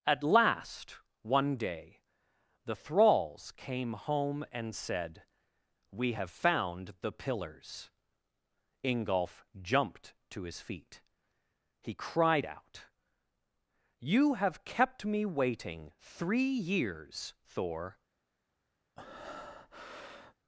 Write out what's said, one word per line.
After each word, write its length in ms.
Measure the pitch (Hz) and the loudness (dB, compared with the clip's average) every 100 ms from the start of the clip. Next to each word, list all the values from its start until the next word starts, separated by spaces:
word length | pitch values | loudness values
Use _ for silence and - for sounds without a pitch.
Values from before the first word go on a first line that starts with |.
At 180 | - 139 | 2 2
last 720 | 147 214 214 107 - - - - _ _ | 6 6 6 2 -6 -14 -16 -18 _ _
one 360 | 107 135 139 131 | 2 4 4 0
day 440 | 104 82 80 - _ _ _ _ _ _ | -2 -4 -10 -20 _ _ _ _ _ _
the 100 | - | -6
thralls 760 | 110 - 165 220 120 78 76 - | -6 0 6 8 6 2 -8 -16
came 420 | - - 127 123 | -14 -6 -4 -4
home 500 | 107 - 147 143 143 - | -4 -2 0 0 -2 -6
and 220 | 120 113 | -6 -6
said: 500 | 107 - 95 85 80 - _ _ _ _ _ _ | -6 -4 -4 -4 -10 -20 _ _ _ _ _ _
"We 220 | 98 123 | -2 -2
have 180 | 110 92 | -2 -6
found 640 | - 175 156 92 90 92 - | 0 2 2 -2 -4 -10 -6
the 100 | 110 | -8
pillars." 760 | - - 117 82 - - - - _ _ _ _ _ _ _ _ _ | -4 -4 -2 -4 -10 -16 -16 -16 _ _ _ _ _ _ _ _ _
Ingolf 580 | 135 123 98 95 87 - _ 98 | -2 -2 0 0 0 -8 _ -14
jumped 520 | 87 135 110 - - _ _ | 2 2 2 -6 -20 _ _
to 140 | - | -10
his 180 | 87 - | -8 -10
feet. 420 | - 87 _ - _ _ _ _ _ _ _ _ | -8 -10 _ -20 _ _ _ _ _ _ _ _
He 140 | - | -10
cried 520 | 104 - 165 165 160 | -8 -2 4 4 4
out: 460 | 78 76 _ - - _ _ _ _ _ _ _ _ _ _ _ | 0 -10 _ -20 -20 _ _ _ _ _ _ _ _ _ _ _
"You 360 | 123 220 294 | 2 6 6
have 300 | 220 190 - | 4 0 0
kept 380 | - - 254 - | -8 2 2 2
me 220 | 208 208 | -2 0
waiting 680 | 208 147 127 113 - 82 76 _ | 0 2 2 2 -6 -8 -10 _
three 640 | - - 175 233 262 262 | -20 -6 0 2 2 0
years, 720 | 170 196 113 80 78 - - _ | 0 0 0 -4 -10 -12 -12 _
Thor. 540 | _ - 90 80 90 - _ _ _ _ _ _ _ _ _ - - - - - - - - - - - - - - _ | _ -4 -2 -4 -8 -12 _ _ _ _ _ _ _ _ _ -20 -18 -16 -14 -14 -14 -18 -20 -18 -16 -16 -16 -18 -20 _